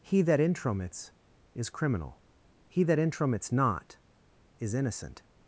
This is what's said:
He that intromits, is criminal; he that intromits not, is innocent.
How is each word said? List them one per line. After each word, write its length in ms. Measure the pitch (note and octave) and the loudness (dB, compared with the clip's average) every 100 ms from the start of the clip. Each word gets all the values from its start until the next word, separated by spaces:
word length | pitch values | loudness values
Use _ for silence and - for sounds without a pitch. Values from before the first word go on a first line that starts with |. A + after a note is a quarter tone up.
He 200 | - G3 | 2 2
that 160 | E3 C#3+ | 4 4
intromits, 720 | E3 F3+ B2 G2 F2+ - - _ _ _ _ | 2 0 -2 -2 -4 -10 -16 _ _ _ _
is 160 | - A2+ | -10 -8
criminal; 520 | - D3+ G2+ C#2 - _ _ _ _ _ | -4 -2 -2 -4 -14 _ _ _ _ _
he 160 | F3+ | 0
that 160 | E3+ D3+ | 2 4
intromits 520 | D#3+ - D3 A#2 - | 2 0 0 0 0
not, 480 | B2 C3 F2 - - _ _ _ _ _ _ | 2 2 0 -8 -20 _ _ _ _ _ _
is 140 | A2 | -4
innocent. 500 | A#2+ C3+ - C#2 - _ _ | -2 -2 -4 -12 -16 _ _